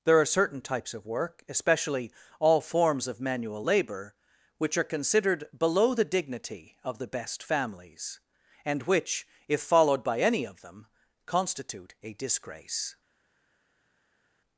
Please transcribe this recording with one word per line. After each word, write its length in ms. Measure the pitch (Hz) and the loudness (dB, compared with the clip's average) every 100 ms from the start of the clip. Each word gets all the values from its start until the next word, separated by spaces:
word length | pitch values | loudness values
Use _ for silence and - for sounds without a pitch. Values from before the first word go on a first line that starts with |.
There 160 | - 160 | 6 6
are 60 | |
certain 360 | 147 185 196 135 | 6 2 2 -2
types 340 | - 127 - | -6 -6 -6
of 100 | 113 | -12
work, 380 | 104 117 170 _ - | -6 -4 -4 _ -6
especially 640 | 135 - 160 - 135 120 - - - | -2 2 2 2 -4 -4 -14 -20 0
all 200 | 156 156 | 4 4
forms 480 | - 165 165 139 127 | 2 2 2 2 -4
of 140 | 107 | -4
manual 420 | 131 127 113 107 | -4 -4 -4 -4
labor, 540 | 123 202 113 98 101 _ _ _ _ _ | 2 2 0 -8 -12 _ _ _ _ _
which 200 | 156 175 | -2 0
are 60 | |
considered 640 | 156 160 139 214 196 170 151 127 | -2 -2 2 2 2 -2 -6 0
below 360 | 165 170 240 | 2 4 2
the 120 | 233 | 2
dignity 720 | 170 185 143 120 - 98 80 _ | 0 0 -2 -10 -10 -12 -14 _
of 160 | 131 110 | -8 -6
the 80 | 123 | -6
best 360 | 127 113 - | -6 -6 -10
families, 760 | - 151 123 92 90 78 - - _ _ _ _ | -4 -2 -2 -8 -18 -12 -12 -12 _ _ _ _
and 200 | 151 147 | -4 -4
which, 440 | 139 185 - - - _ - | 2 0 0 -8 -10 _ -2
if 120 | 147 | -2
followed 420 | - 165 156 139 | 4 6 6 4
by 160 | 123 117 | 0 0
any 260 | 190 220 | 0 0
of 160 | 110 92 | -4 -10
them, 260 | 87 95 110 _ _ _ | -20 -20 -20 _ _ _
constitute 680 | - 175 185 - 131 101 87 - | -2 -2 0 -6 -8 -14 -16 -14
a 120 | 110 | -14
disgrace. 840 | 101 131 - - 80 - - - - _ _ _ _ _ _ _ _ _ _ _ _ _ _ _ | -8 -4 -4 -6 -16 -10 -8 -8 -12 _ _ _ _ _ _ _ _ _ _ _ _ _ _ _